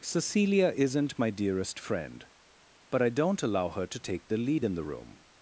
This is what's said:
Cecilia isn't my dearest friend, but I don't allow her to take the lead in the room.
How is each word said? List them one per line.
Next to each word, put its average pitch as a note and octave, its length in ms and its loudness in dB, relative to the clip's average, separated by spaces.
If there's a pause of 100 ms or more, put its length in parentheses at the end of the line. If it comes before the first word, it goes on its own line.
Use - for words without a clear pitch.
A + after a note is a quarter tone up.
Cecilia G3 720 2
isn't C#3 440 0
my A2+ 100 2
dearest G2 500 -2
friend, C#2 460 -6 (640)
but B2+ 140 2
I A#2+ 60 4
don't D#3 340 0
allow F#2+ 260 2
her F#2 160 -2
to G2+ 140 -12
take - 280 -6
the A2 100 0
lead C3 280 0
in G2 100 -2
the E2 100 -4
room. A#1+ 360 -10 (240)